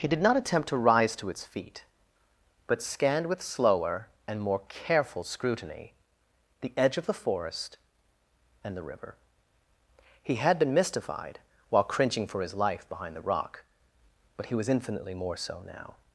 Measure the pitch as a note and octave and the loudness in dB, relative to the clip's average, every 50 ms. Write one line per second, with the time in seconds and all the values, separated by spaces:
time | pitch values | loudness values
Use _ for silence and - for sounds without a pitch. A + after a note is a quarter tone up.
0 | - D3 E3 D#3 F#3 G#3+ B3+ C4+ B3+ - F3+ D#3+ - - C#3+ B2+ A2+ A#2 A2+ A2+ | 2 2 2 4 4 4 4 4 2 2 2 2 2 2 0 4 6 8 8 8
1 | A#2 A2 - - - F#2+ E2+ - - - - G#2+ F2+ - _ - - _ _ _ | 6 4 2 -4 -6 -6 -6 -8 -12 -10 -10 -10 -10 -10 _ -20 -20 _ _ _
2 | _ _ _ _ _ _ _ _ _ _ _ _ _ - A#2+ - - - - - | _ _ _ _ _ _ _ _ _ _ _ _ _ -2 -2 0 0 -10 -2 2
3 | C#3+ C3+ C#3+ D#3 E3 E3 F#3 F3+ - - - - B2 A2 G2 F2 E2 E2+ E2+ F#2 | 2 2 2 2 0 -2 -4 -4 -6 -10 -2 4 6 6 6 6 2 -2 -4 -4
4 | A2 _ _ _ _ - G#2+ G#2 G#2 G2+ G2 G2 - _ - - - - E3+ D#3 | -8 _ _ _ _ -8 -6 -4 -2 -2 -2 -2 -4 _ -16 -12 -2 2 2 2
5 | C#3+ - - F2+ F2 - - - - B2 A#2 A2+ G2+ D#2 D#2 D2+ - - _ _ | 2 0 -6 -10 -8 -8 -8 -2 -2 -2 -2 -2 -6 -12 -12 -14 -16 -18 _ _
6 | _ _ _ _ _ _ _ _ _ _ _ _ - B2+ - - C3 C3+ - F3 | _ _ _ _ _ _ _ _ _ _ _ _ -10 -6 0 2 2 2 2 0
7 | E3 - G3+ - - A#2+ G2 F2 E2 E2 - - - - - _ _ _ _ _ | -4 -4 -6 -2 -2 -2 -2 -2 -4 -8 -8 -10 -12 -12 -14 _ _ _ _ _
8 | _ _ _ _ _ _ _ _ _ _ _ _ - G#2 F#2+ F2+ E2 C#2+ C2 - | _ _ _ _ _ _ _ _ _ _ _ _ -10 -8 -8 -8 -8 -10 -12 -12
9 | - - - _ _ _ _ _ _ _ _ _ _ _ _ _ _ _ _ _ | -14 -16 -16 _ _ _ _ _ _ _ _ _ _ _ _ _ _ _ _ _
10 | _ _ _ _ _ - C3+ A2 B2+ D#3+ - D#3+ D#3 C3+ C3 E3 F#3+ - - A#2 | _ _ _ _ _ -4 -2 2 2 2 4 4 2 4 4 2 2 2 -2 -6
11 | - - D#2 D#2 E2 C#2+ - - _ _ _ _ _ _ - G#2 G2 - - - | -6 -6 -8 -8 -8 -12 -14 -18 _ _ _ _ _ _ 2 4 4 4 2 2
12 | C#3 B2 - A2+ G#2 - - G2+ F#2 E2+ G2 G2 G2+ G#2 F2 F2 - _ - - | 2 2 2 -2 -4 -4 -4 -4 -4 -4 -2 0 0 0 0 -4 -10 _ -12 -10
13 | F#2 E2+ D#2+ E2 - F#2+ F#2+ D#2+ - - - - - _ _ _ _ _ _ _ | -10 -10 -10 -8 -2 -2 0 0 -2 -6 -10 -20 -20 _ _ _ _ _ _ _
14 | _ _ _ _ _ _ _ - G#2 - B2 A2+ G#2 A#2+ C3+ B2 - - G#2+ - | _ _ _ _ _ _ _ -12 -6 -2 -2 -2 2 2 0 0 0 -4 -6 -6
15 | - F#2+ F#2 F2+ F2+ F2+ E2+ - - - E2+ F2 F#2 - - - - - - _ | -6 -8 -8 -6 -6 -6 -6 -6 -8 -10 -10 -12 -12 -14 -14 -14 -16 -16 -18 _
16 | _ _ | _ _